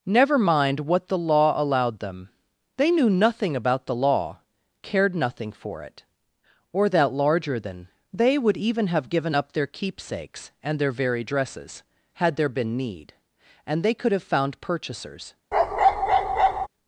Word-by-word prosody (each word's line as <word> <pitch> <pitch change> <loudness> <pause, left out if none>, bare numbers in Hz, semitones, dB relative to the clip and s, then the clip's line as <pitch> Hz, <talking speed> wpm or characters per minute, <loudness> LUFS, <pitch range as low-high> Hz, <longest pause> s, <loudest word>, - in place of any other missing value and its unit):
Never 265 +9 +5
mind 150 - +2
what 180 +5 0
the 190 - 0
law 155 -3 +3
allowed 125 -6 0
them. 95 -2 -10 0.5
They 280 +4 +3
knew 305 -10 +4
nothing 205 - +2
about 125 +1 -1
the 130 - -3
law. 135 +3 0 0.4
cared 195 -1 +1
nothing 120 -8 -3
for 105 - -11
it; - - -17 0.7
or 205 +3 +2
that 155 -8 +3
larger 145 -1 +1
than 90 -4 -12 0.2
they 240 +8 +3
would 215 -9 +2
even 225 -1 -1
have 160 -6 -2
given 165 -2 -1
up 145 0 -1
their 145 -2 -1
keepsakes 195 +5 -9
and 150 +1 -3
their 140 -1 +1
very 125 -2 -2
dresses, 135 - -5 0.3
had 170 -3 0
there 150 -1 +1
been 120 -3 -3
need, 110 - -7 0.5
and 155 +4 -2
they 220 +2 +3
could 235 0 -2
have 195 -3 0
found 135 0 -1
purchasers. 175 -3 -8
150 Hz, 155 wpm, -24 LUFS, 130-195 Hz, 0.7 s, Never